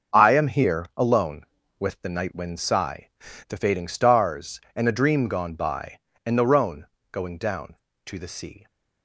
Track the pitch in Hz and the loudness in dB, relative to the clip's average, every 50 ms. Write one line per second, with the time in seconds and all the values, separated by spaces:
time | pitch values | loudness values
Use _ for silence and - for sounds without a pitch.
0 | _ _ - 107 107 110 127 147 156 135 - 143 127 95 82 82 85 - _ - | _ _ 6 8 8 8 8 6 2 2 2 2 2 2 2 -2 -6 -8 _ -2
1 | 127 117 120 110 90 78 73 76 - _ _ _ _ _ _ _ 95 95 - _ | 2 2 4 2 2 -2 -6 -12 -16 _ _ _ _ _ _ _ -4 -4 -4 _
2 | - 95 87 87 90 92 - 85 87 87 85 80 - - 113 98 87 69 - - | -8 -6 -4 -4 -6 -6 -6 -8 -8 -8 -8 -8 -2 0 0 0 0 -2 -8 -12
3 | - _ _ _ - - - - - _ 107 95 - 104 98 90 87 82 - - | -18 _ _ _ -20 -20 -20 -20 -12 _ -8 -2 0 0 0 0 -4 -8 -4 2
4 | 123 120 123 113 101 87 76 73 85 - - - _ _ _ 117 117 117 107 120 | 4 6 6 6 4 0 -2 -8 -12 -14 -16 -18 _ _ _ -2 0 0 0 2
5 | 135 151 151 143 127 107 101 92 87 85 80 80 82 78 69 65 - - - _ | 0 2 2 2 0 0 -2 -4 -4 -6 -6 -4 -4 -4 -4 -4 -10 -12 -16 _
6 | _ _ _ _ _ 117 117 123 120 120 143 143 123 92 78 73 80 _ _ _ | _ _ _ _ _ -2 0 0 2 4 4 2 2 -2 -8 -12 -18 _ _ _
7 | _ _ - 101 90 90 87 82 - 107 95 85 69 - - _ _ _ _ _ | _ _ -8 -8 -8 -8 -8 -6 -6 -6 -6 -6 -10 -14 -18 _ _ _ _ _
8 | _ - 101 90 90 85 - - - 82 - - - _ _ _ _ _ _ _ | _ -14 -12 -12 -12 -12 -12 -14 -14 -14 -16 -20 -20 _ _ _ _ _ _ _